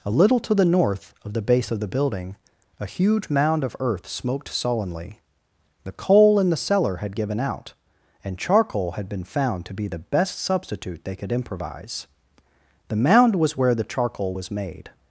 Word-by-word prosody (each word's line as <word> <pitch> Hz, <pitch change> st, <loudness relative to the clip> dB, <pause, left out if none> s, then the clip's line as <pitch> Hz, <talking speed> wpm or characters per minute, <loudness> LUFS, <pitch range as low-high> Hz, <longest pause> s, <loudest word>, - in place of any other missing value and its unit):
A 100 Hz, -, -4 dB
little 205 Hz, -, +5 dB
to 215 Hz, -, 0 dB
the 195 Hz, -3 st, +4 dB
north 170 Hz, -, +1 dB
of 105 Hz, -, -8 dB
the 115 Hz, -, -2 dB
base 125 Hz, +2 st, +2 dB
of 110 Hz, -2 st, -3 dB
the 105 Hz, -, -3 dB
building 100 Hz, -7 st, -3 dB, 0.4 s
a 105 Hz, -, -5 dB
huge 205 Hz, -, 0 dB
mound 150 Hz, 0 st, +2 dB
of 125 Hz, -, -7 dB
earth 115 Hz, -9 st, -2 dB
smoked 135 Hz, +3 st, -4 dB
sullenly. 105 Hz, -5 st, -4 dB, 0.6 s
The 95 Hz, -, -9 dB
coal 210 Hz, -, +6 dB
in 185 Hz, -2 st, +3 dB
the 165 Hz, -, 0 dB
cellar 185 Hz, -, +1 dB
had 100 Hz, 0 st, -7 dB
given 105 Hz, -1 st, -2 dB
out 135 Hz, +2 st, -5 dB, 0.5 s
and 95 Hz, -2 st, -7 dB
charcoal 140 Hz, -, +2 dB
had 95 Hz, +1 st, -8 dB
been 95 Hz, -4 st, -6 dB
found 120 Hz, -, -2 dB
to 95 Hz, -, -11 dB
be 105 Hz, +1 st, -5 dB
the 85 Hz, -4 st, -8 dB
best 180 Hz, -, -1 dB
substitute 100 Hz, -, -4 dB
they 95 Hz, -1 st, -7 dB
could 100 Hz, +4 st, -5 dB
improvise. 105 Hz, -7 st, -6 dB, 0.8 s
The 110 Hz, -, -4 dB
mound 210 Hz, -, +6 dB
was 155 Hz, -4 st, +1 dB
where 125 Hz, -2 st, +3 dB
the 110 Hz, -, -1 dB
charcoal 105 Hz, -8 st, -3 dB
was 95 Hz, +1 st, -8 dB
made. 100 Hz, -4 st, -7 dB
120 Hz, 185 wpm, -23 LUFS, 100-160 Hz, 0.8 s, coal